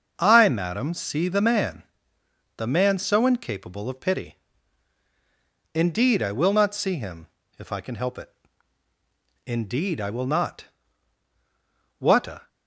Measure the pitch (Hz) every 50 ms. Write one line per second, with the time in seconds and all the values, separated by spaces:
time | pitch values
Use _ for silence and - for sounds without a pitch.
0 | _ _ _ - 170 196 226 233 226 185 131 101 92 90 90 101 117 156 175 -
1 | - - - 151 170 180 170 202 208 226 240 220 135 92 - - - _ _ _
2 | _ _ _ _ _ _ _ _ _ _ _ - 113 113 135 170 196 202 196 185
3 | - - 208 214 240 262 254 233 - - 107 95 - 95 92 101 104 120 127 -
4 | - 185 185 143 87 82 - _ _ _ _ _ _ _ _ _ _ _ _ _
5 | _ _ _ _ _ _ _ _ _ _ _ _ _ _ _ 156 165 175 151 214
6 | 247 254 240 170 113 101 104 117 160 190 208 214 208 202 202 - - 196 185 143
7 | 117 92 85 82 82 _ _ _ _ _ _ - 92 - 104 98 - - 120 98
8 | 123 127 - - - _ _ _ _ _ _ _ _ _ _ _ _ _ _ _
9 | _ _ _ _ _ _ _ _ _ - 120 117 110 95 117 139 180 202 160 107
10 | 104 101 107 120 127 131 147 170 165 - - - - _ _ _ _ _ _ _
11 | _ _ _ _ _ _ _ _ _ _ _ _ _ _ _ _ _ _ _ _
12 | 127 147 202 - - - 78 - - _ _ _ _